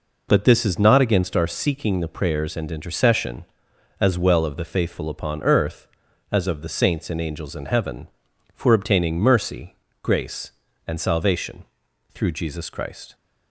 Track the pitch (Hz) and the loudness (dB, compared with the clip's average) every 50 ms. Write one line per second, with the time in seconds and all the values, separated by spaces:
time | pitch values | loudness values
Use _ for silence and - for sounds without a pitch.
0 | _ _ _ _ _ - 104 95 - 127 120 - - 104 85 92 101 107 123 135 | _ _ _ _ _ 2 2 4 6 6 4 6 4 -2 0 4 4 6 6 6
1 | 135 113 110 92 92 - - 120 107 - - - - 147 139 - - 110 95 92 | 4 4 2 2 2 2 0 0 0 0 -4 -4 -4 -4 -4 -2 -2 -2 -2 -2
2 | 85 76 - - 101 87 78 76 78 78 - 85 78 78 80 78 - 85 - - | -4 -6 -4 -2 -2 0 0 0 -2 -4 -4 -6 -6 -6 -8 -8 -8 -10 -2 2
3 | - 117 117 - - - 60 - - _ _ _ _ _ _ _ _ _ _ _ | 2 2 2 2 -2 -6 -10 -10 -14 _ _ _ _ _ _ _ _ _ _ _
4 | 101 98 87 90 87 92 87 82 80 78 71 80 87 - - 95 87 85 - - | 2 2 2 4 4 4 4 4 2 0 -2 -6 -8 -4 -2 -2 -2 -2 -4 -8
5 | 78 78 76 - - 76 76 78 - 147 151 107 76 78 - - _ _ _ _ | -6 -6 -6 -6 -6 -6 -6 -2 0 2 2 2 2 -2 -6 -10 _ _ _ _
6 | _ _ _ _ _ _ 107 101 85 90 82 73 76 82 - - 120 98 85 78 | _ _ _ _ _ _ -2 -2 -2 -2 -4 -4 -8 -10 -2 0 0 0 0 -2
7 | - - 85 82 85 80 76 78 78 71 - 76 71 - 123 120 98 78 62 64 | -4 -6 -6 -4 -4 -6 -6 -8 -10 -10 -10 -12 -6 -2 -2 -2 -2 -4 -8 -10
8 | 78 - _ _ _ _ _ _ _ _ _ _ - 123 117 101 98 - 104 90 | -12 -16 _ _ _ _ _ _ _ _ _ _ 4 4 4 4 4 2 2 2
9 | 87 80 82 85 101 127 127 110 - - - 60 87 87 _ _ _ _ _ _ | 2 0 0 2 4 4 4 2 2 -4 -12 -12 -14 -16 _ _ _ _ _ _
10 | - - 101 78 64 - - - - - _ _ _ _ _ _ _ - 85 82 | -2 0 0 0 -2 -6 -12 -14 -14 -16 _ _ _ _ _ _ _ -8 -8 -4
11 | - 95 85 82 82 101 90 - - - - - - _ _ _ _ _ _ _ | -2 -2 -2 2 2 0 0 0 -4 -12 -12 -16 -20 _ _ _ _ _ _ _
12 | _ _ _ - 110 90 78 - 87 76 69 82 80 - - - - - - - | _ _ _ -2 -2 -2 -2 -2 -6 -6 -6 -8 -12 -10 -10 -10 -10 -10 -10 -16
13 | - - - _ _ _ _ _ _ _ | -20 -20 -20 _ _ _ _ _ _ _